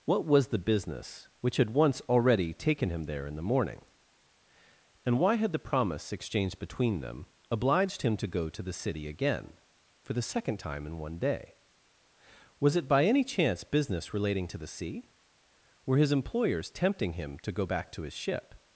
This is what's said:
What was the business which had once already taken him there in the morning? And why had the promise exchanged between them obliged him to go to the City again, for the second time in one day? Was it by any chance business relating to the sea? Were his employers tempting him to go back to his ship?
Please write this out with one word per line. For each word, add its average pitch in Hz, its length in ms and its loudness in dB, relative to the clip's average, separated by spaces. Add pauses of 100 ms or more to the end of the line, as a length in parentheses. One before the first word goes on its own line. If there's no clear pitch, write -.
What 196 200 0
was 143 220 6
the 113 100 0
business 92 720 -2 (120)
which 127 160 0
had 113 180 2
once 143 340 4
already 117 460 4
taken 147 340 0
him 82 140 -4
there 71 240 -4
in 73 80 -6
the 78 80 -6
morning? 104 420 0 (1200)
And 123 140 2
why 196 160 4
had 214 160 0
the 156 80 -2
promise 101 520 -2
exchanged 98 460 -2
between 101 440 -2
them 60 260 -10 (240)
obliged 143 500 0
him 110 160 2
to 104 100 -4
go 85 220 -2
to 92 140 -10
the 90 100 -6
City 78 340 -6
again, 76 460 -4 (500)
for - 100 -6
the 117 100 0
second 131 340 -4
time 73 300 -6
in 82 100 -6
one 80 220 -6
day? 120 360 -4 (1040)
Was 143 160 4
it 160 120 0
by 139 180 6
any 254 180 4
chance 127 400 2
business 123 500 0
relating 101 340 0
to - 100 -10
the 78 100 -8
sea? 113 420 -8 (760)
Were 131 120 4
his 147 140 6
employers 139 600 0
tempting 175 420 0
him 73 260 -6
to - 120 -6
go 95 160 -2
back 87 240 -4
to - 100 -8
his 73 120 -8
ship? - 500 -8 (120)